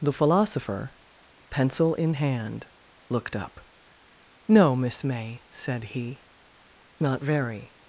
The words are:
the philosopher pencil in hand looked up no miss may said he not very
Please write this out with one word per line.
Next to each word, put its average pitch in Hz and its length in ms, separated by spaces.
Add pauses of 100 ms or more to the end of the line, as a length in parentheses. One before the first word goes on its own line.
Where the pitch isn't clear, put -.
the 143 100
philosopher 147 800 (560)
pencil 143 440
in 165 200
hand 123 560 (420)
looked 120 260
up - 260 (840)
no 185 280
miss 127 280
may 120 460
said 120 360
he 120 400 (720)
not 139 240
very 139 540 (140)